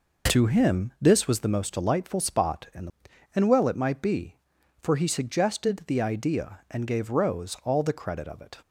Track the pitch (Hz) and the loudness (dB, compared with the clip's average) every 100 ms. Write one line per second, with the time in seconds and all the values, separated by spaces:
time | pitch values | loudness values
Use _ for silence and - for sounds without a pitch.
0 | _ _ - 127 113 180 226 92 110 _ | _ _ 0 4 4 4 4 2 -2 _
1 | 143 214 - 117 107 101 98 - 90 160 | 6 6 4 0 0 -2 -2 -2 0 0
2 | 185 190 - - 82 78 - - 87 _ | -2 -4 -2 0 0 -2 -12 -12 -12 _
3 | - _ _ - 202 254 147 - 131 135 | -20 _ _ 0 4 4 2 0 -2 -2
4 | 202 165 87 _ _ _ _ _ - 143 | -2 -4 -6 _ _ _ _ _ -2 0
5 | 170 - 127 - 202 - 220 196 165 127 | 0 -2 -4 0 0 0 -4 -4 -2 -2
6 | 110 110 143 139 - 95 _ 120 117 117 | 0 -2 -2 -2 -6 -14 _ -8 -4 -4
7 | 110 127 190 87 90 - 120 139 156 - | -2 -2 0 -4 -8 -8 -2 -2 -2 -6
8 | - 82 73 76 - - _ | -6 -8 -10 -14 -18 -20 _